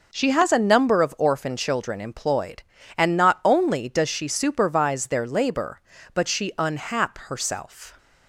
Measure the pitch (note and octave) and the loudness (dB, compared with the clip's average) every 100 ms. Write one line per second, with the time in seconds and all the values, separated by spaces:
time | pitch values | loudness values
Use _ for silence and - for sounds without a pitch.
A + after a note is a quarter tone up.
0 | _ - C4+ C#4 F4+ C4+ G#3 A3 C4 G3 | _ -2 0 2 2 2 4 4 4 4
1 | D#3 - D3+ C#3 C3+ B2+ - B2+ A#2 G2+ | 2 2 0 0 -4 -6 -2 -2 -4 -8
2 | G#2+ - D3 C3+ F#2 - _ _ - - | -8 -6 -2 -2 -2 -12 _ _ -14 -2
3 | E3 F3 F3+ - - D4+ F4+ D3+ B2 E3 | 0 4 4 4 4 4 2 -2 -2 -2
4 | D#3 - D3+ - C#4+ C#4 F#3 D#3 D3 C3+ | -2 -4 -6 -2 -2 0 0 2 0 -2
5 | - C3 A#2 D#3 C4+ D#3 F2 - _ - | -2 -2 -2 -2 -2 -2 -8 -12 _ -20
6 | - - E3+ - F#3+ - D#3+ D3+ - A#3 | -6 -4 -2 -4 -4 -2 -4 -4 -6 -2
7 | G3 - - C3 - G2+ - - - - | -2 -4 -12 -8 -6 -8 -12 -20 -20 -20
8 | _ _ | _ _